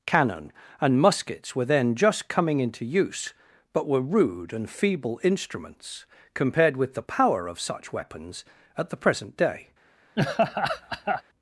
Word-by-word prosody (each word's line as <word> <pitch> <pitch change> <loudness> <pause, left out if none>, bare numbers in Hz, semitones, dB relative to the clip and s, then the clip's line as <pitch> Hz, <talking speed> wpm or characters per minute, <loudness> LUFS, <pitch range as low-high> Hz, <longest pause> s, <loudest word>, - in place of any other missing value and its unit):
Cannon 75 -2 +2 0.3
and 135 -2 +4
muskets 200 -5 +2
were 125 -2 0
then 130 -5 +3
just 210 - +3
coming 160 -6 +1
into 120 -2 -3
use, 425 - -1 0.4
but - - -1
were 135 -2 +2
rude 95 - +1
and 110 -2 -6
feeble 180 - -1
instruments 185 0 -3 0.3
compared 145 +1 +3
with 130 0 -1
the 115 - -7
power 240 - +2
of 85 -1 -10
such - - -6
weapons 85 +3 -10 0.3
at - - -4
the - - -8
present - - 0
day. - - -1
135 Hz, 135 wpm, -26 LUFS, 115-180 Hz, 0.4 s, and